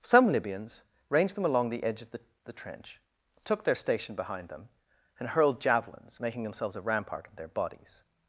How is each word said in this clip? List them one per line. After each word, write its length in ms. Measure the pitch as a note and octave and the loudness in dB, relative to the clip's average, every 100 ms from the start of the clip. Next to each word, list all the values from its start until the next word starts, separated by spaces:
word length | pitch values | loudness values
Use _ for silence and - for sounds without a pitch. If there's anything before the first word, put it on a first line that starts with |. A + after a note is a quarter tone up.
Some 300 | - A#3+ B3 | 8 8 8
Libyans 520 | B2+ G2+ G2 A2 - _ _ _ | 2 0 -8 -10 -14 _ _ _
ranged 260 | C#3+ F#3+ | 2 2
them 100 | G3+ | 0
along 240 | F3+ B2+ A#2+ | 2 2 0
the 140 | A#2 | 0
edge 180 | A2+ G#2+ | -2 -4
of 100 | A2 | -10
the 80 | A#2 _ _ | -14 _ _
the 80 | - | -18
trench, 460 | - - - - - _ _ _ _ | -14 -14 -14 -16 -20 _ _ _ _
took 200 | - A2 | -4 0
their 120 | - | 0
station 400 | B2+ - A2+ - | 0 0 -2 -2
behind 340 | G2+ F#2+ F#2+ F2 | -8 -6 -8 -10
them, 200 | D2+ G#2+ _ _ _ _ _ | -16 -16 _ _ _ _ _
and 100 | - | -2
hurled 320 | D#3+ D3 B2 | 4 4 4
javelins, 580 | C3+ A#2 A2+ - - - | 2 2 2 -18 -20 -6
making 240 | A#2+ A#2+ | -6 -4
themselves 320 | G#2+ - G#2+ G2 | -6 -4 -6 -4
a 60 | |
rampart 460 | G2+ A2 G2 D2+ - | -2 -2 -2 -10 -10
of 80 | - | -14
their 120 | D#2+ | -8
bodies. 560 | G#2+ F2 - - - _ _ | -4 -4 -6 -20 -20 _ _